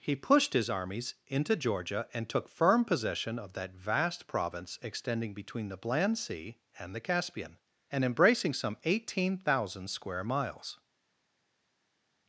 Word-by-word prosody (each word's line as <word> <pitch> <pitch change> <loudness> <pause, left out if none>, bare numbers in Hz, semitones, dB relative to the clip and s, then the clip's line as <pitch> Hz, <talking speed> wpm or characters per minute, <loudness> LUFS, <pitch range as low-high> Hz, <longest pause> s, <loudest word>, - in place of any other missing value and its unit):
He 145 - 0
pushed 285 - +5
his 125 -5 +3
armies 95 +6 -3
into 145 +10 +2
Georgia 105 - -2
and 115 -2 -4
took - - -2
firm 195 +8 +6
possession 120 - -1
of 100 -5 -10
that 95 -1 -7
vast 155 - 0
province 85 +1 -4
extending 115 -2 -4
between 105 +1 -7
the 95 - -9
Bland 155 - +1
Sea 115 - -6 0.2
and 90 +4 -10
the 115 - -5
Caspian, 175 - -2 0.3
and 135 -2 +1
embracing 145 - +5
some 105 -4 -2
eighteen 190 0 +1
thousand 105 - 0
square - - -4
miles. - - -3
120 Hz, 140 wpm, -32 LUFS, -, 0.3 s, firm